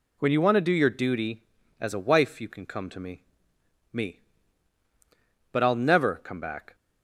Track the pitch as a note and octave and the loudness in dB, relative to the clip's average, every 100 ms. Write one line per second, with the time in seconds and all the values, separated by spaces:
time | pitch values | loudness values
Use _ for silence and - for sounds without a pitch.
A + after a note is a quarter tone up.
0 | _ _ C#3+ D3+ F#3 G#3+ E3 F3 C#3 - | _ _ 0 4 4 4 2 2 2 2
1 | B2+ A#2+ A2 A2 _ _ _ _ A2 G2+ | -2 -2 -4 -8 _ _ _ _ -6 -4
2 | G2 D#3+ C#3 - A2 - F#2 G#2+ F#2+ F#2 | 2 2 2 -4 -14 -12 -12 -10 -10 -10
3 | F2+ F2+ _ _ _ _ _ _ _ A#2+ | -12 -12 _ _ _ _ _ _ _ -6
4 | G2+ - _ _ _ _ _ _ _ _ | -6 -8 _ _ _ _ _ _ _ _
5 | _ _ _ _ _ B2 B2 A#2+ C3 F3 | _ _ _ _ _ 0 0 2 2 2
6 | B2 E2 - F2+ D#2+ D2+ - _ _ _ | 2 -4 -12 -10 -10 -10 -14 _ _ _